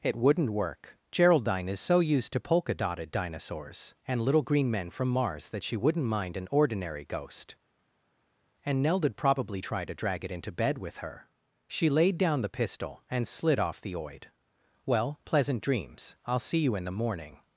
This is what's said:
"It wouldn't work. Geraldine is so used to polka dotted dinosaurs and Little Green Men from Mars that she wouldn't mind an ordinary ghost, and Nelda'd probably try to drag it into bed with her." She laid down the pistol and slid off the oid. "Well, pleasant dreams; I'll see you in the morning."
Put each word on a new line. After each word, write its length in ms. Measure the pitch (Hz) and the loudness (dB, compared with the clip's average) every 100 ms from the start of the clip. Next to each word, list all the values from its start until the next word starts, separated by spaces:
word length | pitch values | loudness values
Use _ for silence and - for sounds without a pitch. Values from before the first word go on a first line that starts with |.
"It 120 | 139 | -2
wouldn't 340 | 117 127 180 131 | 4 4 4 2
work. 480 | 104 87 67 - - _ | 2 -2 -4 -16 -20 _
Geraldine 580 | - 175 160 110 92 90 | 4 6 6 4 0 0
is 100 | 98 | -2
so 200 | - 180 | 2 2
used 340 | 160 143 - | 4 2 2
to 60 | 123 | -4
polka 340 | - 175 - | 2 2 2
dotted 380 | 85 95 85 80 | -2 -2 -2 -4
dinosaurs 840 | 104 87 80 - 80 73 - - _ - | -2 -2 -6 -6 -8 -8 -10 -12 _ -4
and 120 | 123 | -2
Little 220 | 117 151 | 2 2
Green 300 | 131 147 131 | 2 2 2
Men 180 | 107 87 | 0 -4
from 200 | - 127 | -2 0
Mars 400 | 123 117 76 - | 2 0 -2 -8
that 140 | 107 | -6
she 140 | - 107 | -4 0
wouldn't 280 | 123 165 | 2 2
mind 320 | 123 107 92 90 | 0 0 -2 -6
an 100 | 90 | 0
ordinary 560 | 143 147 104 87 73 | 2 2 0 -4 -6
ghost, 500 | 73 80 69 - - - _ _ _ _ _ _ _ _ _ _ | -6 -8 -6 -10 -12 -16 _ _ _ _ _ _ _ _ _ _
and 160 | 147 135 | -2 0
Nelda'd 360 | 143 185 151 - | 2 2 0 2
probably 440 | 139 135 107 98 | 0 2 -2 -6
try 280 | - 101 87 | -4 -4 -4
to 80 | |
drag 280 | 82 104 92 | -4 -2 -2
it 80 | 92 | -4
into 220 | 90 101 | -6 -6
bed 240 | 87 117 139 | -2 -2 -2
with 220 | 90 - | -6 -8
her." 320 | 82 - - _ _ _ _ | -12 -12 -20 _ _ _ _
She 220 | - 160 | -2 2
laid 300 | 143 180 170 | 4 2 2
down 240 | 180 143 | 0 2
the 160 | 101 - | -2 0
pistol 420 | 113 - 73 - _ | -2 -2 -8 -8 _
and 160 | 127 120 | -2 -2
slid 320 | - 165 123 | 0 2 2
off 220 | 87 - | 2 -2
the 140 | 101 | -6
oid. 320 | 87 76 69 - _ _ _ _ _ | -6 -6 -10 -18 _ _ _ _ _
"Well, 340 | - 117 127 151 | 0 2 0 -4
pleasant 380 | - 151 139 120 | 0 2 2 0
dreams; 540 | 139 120 67 67 - - - | 2 0 -2 -10 -12 -10 -2
I'll 140 | 123 | -2
see 180 | - 165 | 0 2
you 160 | 143 | 2
in 100 | 101 | 0
the 60 | 90 | -2
morning." 480 | 95 117 90 78 - _ | -2 -2 -4 -8 -16 _